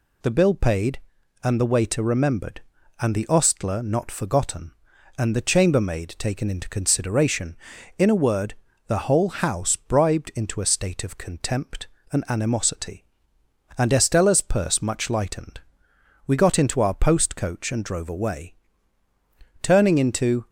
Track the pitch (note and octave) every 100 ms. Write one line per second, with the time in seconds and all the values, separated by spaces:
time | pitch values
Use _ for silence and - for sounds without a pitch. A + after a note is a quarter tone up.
0 | _ _ B2+ A#2 G3 F#3 A#2+ G2+ A2 C3+
1 | - _ _ _ B2 A#2+ A#2+ A#2+ A2 -
2 | A2+ A#2+ C#3+ A2 - - - _ _ -
3 | A2+ G#2+ - D#3+ - - F#2+ G2+ A#2 A2+
4 | - - G2 C#3 - E2+ E2 _ _ _
5 | _ - A#2 A2+ - F3+ F#3 C3+ G2 E2
6 | E2 - A2 G2 G#2 F#2 - G#2+ F#2 -
7 | F2+ A#2 D3+ - F2 - - - - -
8 | G3 G#3 C3+ G2+ G#2+ - _ _ _ G2+
9 | - C#3+ F#3+ - E3+ F2+ F2+ - _ C3
10 | D#3+ D#3+ - - G#2+ - F#2 - G2 F2
11 | G2 - - F2 - B2+ - - - _
12 | _ C#3+ - A#2+ A2 A#2 - - - G2
13 | _ _ _ _ _ _ _ - A#2+ C3+
14 | - E3+ F#3+ F#3 - A2 E2+ - G#2+ A2
15 | - A#2 G2 - - - - _ _ _
16 | _ _ - C3+ F#3+ - C#3 C3+ G2+ -
17 | - E3 - - F#2 F2 - A#2 G2+ F2+
18 | E2 F2 A2 F2+ F2+ _ _ _ _ _
19 | _ _ _ _ - _ - F#3+ G3+ D#3
20 | C3 - B2 B2 -